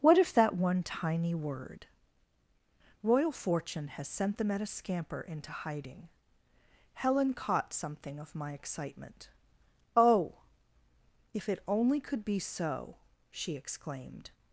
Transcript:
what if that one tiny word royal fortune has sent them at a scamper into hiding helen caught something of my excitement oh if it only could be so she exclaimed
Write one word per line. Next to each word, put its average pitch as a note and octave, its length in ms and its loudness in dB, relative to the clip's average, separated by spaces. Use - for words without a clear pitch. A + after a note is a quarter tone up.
what D#4+ 160 10
if F4+ 160 6
that A3+ 220 6
one F3+ 260 2
tiny E3+ 540 -2
word - 500 -6
royal C4 280 4
fortune E3 580 -4
has - 180 -10
sent G3+ 320 -2
them G#3+ 120 0
at G3+ 120 -2
a G#3 60 -6
scamper E3 540 -6
into D#3 300 -10
hiding D3+ 580 -10
helen C4+ 400 2
caught - 400 -2
something D3 460 -8
of D3+ 160 -14
my D3 180 -6
excitement - 760 -10
oh A#3 440 6
if G#3 160 -4
it F#3+ 180 -4
only A#3+ 340 2
could A3+ 240 -6
be G3+ 140 0
so - 560 -6
she - 260 -8
exclaimed C3 760 -12